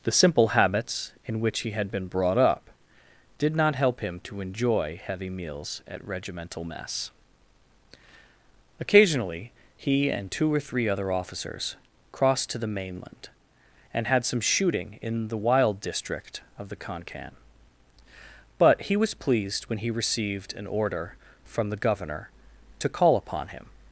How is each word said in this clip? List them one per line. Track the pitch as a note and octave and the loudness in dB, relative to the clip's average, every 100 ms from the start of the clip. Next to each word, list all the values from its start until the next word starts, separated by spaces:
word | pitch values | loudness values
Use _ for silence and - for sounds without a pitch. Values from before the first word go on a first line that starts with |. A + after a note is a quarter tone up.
The | - | 0
simple | - F3+ D3+ A2+ | 4 6 6 4
habits, | A#2+ G2 G2+ - - - - - | 6 4 2 -2 -10 -10 -12 -6
in | A2 | -2
which | A2+ - | 0 -2
he | A2+ | -6
had | G#2 G2+ | -4 -4
been | G#2 F#2 | -4 -4
brought | F#2 F#2 G#2 | 0 2 4
up, | B2 - - _ _ _ - - _ _ | 4 2 -6 _ _ _ -20 -20 _ _
did | D3+ | 0
not | D#3 D#3 | 2 0
help | C3+ C3+ B2 | 2 0 0
him | G2+ F2+ | -6 -6
to | - G2+ | -10 -8
enjoy | F#2+ G2+ A#2+ G#2+ D#2 E2+ | -8 0 2 2 0 -6
heavy | - F#2 F#2+ | -8 -6 -6
meals | F#2 E2+ C#2+ - - - | -6 -8 -8 -10 -12 -12
at | G2+ - | -12 -8
regimental | F#2 F#2 F2 E2+ - | -8 -8 -10 -10 -8
mess. | E2+ D2+ - - - _ _ _ _ _ _ _ _ - - - - _ _ _ _ _ | -8 -10 -10 -8 -10 _ _ _ _ _ _ _ _ -20 -20 -20 -20 _ _ _ _ _
Occasionally | - G#3 G3+ D3 F#2+ E2+ A2+ _ _ _ | 6 8 8 4 -2 -6 -10 _ _ _
he | - C#3 C#3+ | 0 2 2
and | A2+ G2 | -2 -6
two | - D#3 | -2 0
or | D3+ | 0
three | - B2+ A2 | -2 0 0
other | G2 F#2+ | 0 0
officers | F#2 F2+ - - - - - _ _ _ | -2 -2 -8 -8 -8 -8 -10 _ _ _
crossed | - C3+ C3 - | 2 2 2 -2
to | A#2 | -4
the | A2 | -2
mainland, | G2+ F#2+ F#2 - - - _ _ _ _ _ _ | -4 -6 -8 -12 -16 -20 _ _ _ _ _ _
and | A2+ A2+ | -4 2
had | C3 | 0
some | - B2 | 2 -2
shooting | - - F#3+ G#2 F2+ G2+ | 0 2 2 0 -6 -8
in | A2+ A2+ A2 | -4 -4 -2
the | A2 | 0
wild | A2 C3 A#2+ G2+ | 4 4 4 2
district | F2 - - D#2 - - - - | -6 -6 -6 -8 -8 -16 -16 -16
of | G2+ | -12
the | G#2 | -10
Concan. | - E2+ F2 - C2+ - - - - _ _ - - - - - - _ | -8 -10 -10 -12 -14 -16 -20 -20 -20 _ _ -20 -20 -20 -20 -20 -20 _
But | D#3+ - | 6 6
he | - | 2
was | G3+ G#3+ | 0 0
pleased | - - A#2 G2 - - | 0 2 2 2 -6 -4
when | G#2+ | -4
he | A#2 | -2
received | A2+ - - G#2 G2 F#2 - | -2 -2 -2 -2 -2 -6 -10
an | G2+ | -4
order, | G#2 G#2 E2+ F2 - - - | -2 0 -2 -6 -12 -20 -20
from | - - G#2 | -6 -4 -2
the | G#2 | 0
Governor, | A#2 G#2 D#2+ D2+ - - - - - - | 0 0 -4 -8 -10 -20 -20 -20 -20 -4
to | C3+ | -4
call | - F3 A2+ | 4 4 4
upon | - D2+ C#2 | 0 -6 -6
him. | - - - - | -12 -16 -20 -20